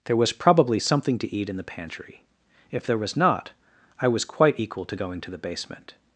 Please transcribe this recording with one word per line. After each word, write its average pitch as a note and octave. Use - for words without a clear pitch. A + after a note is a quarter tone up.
There A#2+
was A#2
probably C#3+
something C#3+
to -
eat G2+
in F#2+
the F#2+
pantry, -
if B2
there A#2
was G#2+
not, D3+
I C3
was A2+
quite -
equal G#2
to G#2
going F#2
to F2+
the F2+
basement. -